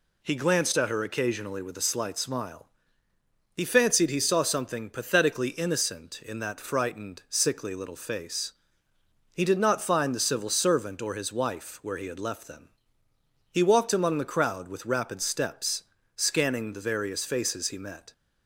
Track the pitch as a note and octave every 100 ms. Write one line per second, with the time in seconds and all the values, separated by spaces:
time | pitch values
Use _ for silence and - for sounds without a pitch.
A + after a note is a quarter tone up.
0 | _ _ - C#3+ D3+ F3+ D#3 D3 A#2 A2+
1 | G#2+ - B2 G#2+ G#2 G2 F#2 F#2 - B2
2 | G#2 F#2 - B2+ G2+ E2 - _ _ _
3 | _ _ _ _ _ - F3 B3 A#3+ -
4 | D#3+ C#3 - E3+ C#3+ C#3 B2+ A#2 G#2+ B2+
5 | - F3+ D#3 - B2 - E3+ D3+ - E2
6 | D#2+ - - A2 G#2+ G2+ - C3+ A#2+ G#2+
7 | G2+ F#2 _ - D3+ - G#2+ F#2+ F#2 E2+
8 | - G#2+ E2 - - _ _ _ _ _
9 | _ _ _ - F3+ F#3 G#3+ G3 - E3+
10 | C#3 A#2+ - B2 G#2 - F3+ D#3 G#2 F#2+
11 | A2 G2+ G2 G#2+ B2+ F2 - - G#2 G2
12 | F#2+ F2 G#2+ G#2+ - D2+ - _ _ _
13 | _ _ _ _ _ F3 F3+ A3+ A3+ G3
14 | E3+ D#3 C3 E3+ C3+ F#2+ F2+ G2 A2+ B2+
15 | A2+ F#2+ - - B2 - - - _ _
16 | _ - - D#3+ C#3 B2 A2 G2+ G#2+ A2
17 | G2+ F#2 - C3 A2 F#2+ - G2 G2 E2
18 | - _ _ _